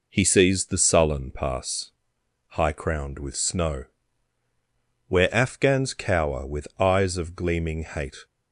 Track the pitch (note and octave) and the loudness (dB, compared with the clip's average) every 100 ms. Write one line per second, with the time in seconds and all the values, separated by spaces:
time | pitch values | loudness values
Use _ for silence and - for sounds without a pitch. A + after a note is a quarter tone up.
0 | _ - F#2 G#2 F#2 F#2 - F#2 - F2+ | _ 2 4 6 6 4 -2 0 4 4
1 | D#2 D2 C2 - C#2 B1+ - - - _ | 4 0 -6 -6 -6 -6 -8 -10 -12 _
2 | _ _ _ _ _ - D#2 D2+ - D#2 | _ _ _ _ _ -2 -2 0 -4 -4
3 | C#2 C#2+ C#2 - - F2+ E2 C2+ - _ | -6 -10 -10 -6 -4 -2 -2 -4 -12 _
4 | _ _ _ _ _ _ _ _ _ _ | _ _ _ _ _ _ _ _ _ _
5 | _ F2+ F2+ A2 B2+ - C#3 C3+ C3 - | _ 2 2 2 0 0 2 2 -2 -6
6 | - F2 D2+ C2 C2+ D2 - - F#2+ F#2+ | 0 0 0 -4 -6 -8 -8 0 2 4
7 | G2 F#2 E2 F2 F2 E2+ E2 D#2+ D#2+ - | 0 -2 -8 -4 -2 0 -2 -4 -8 -8
8 | C#2 - - _ _ | -8 -10 -20 _ _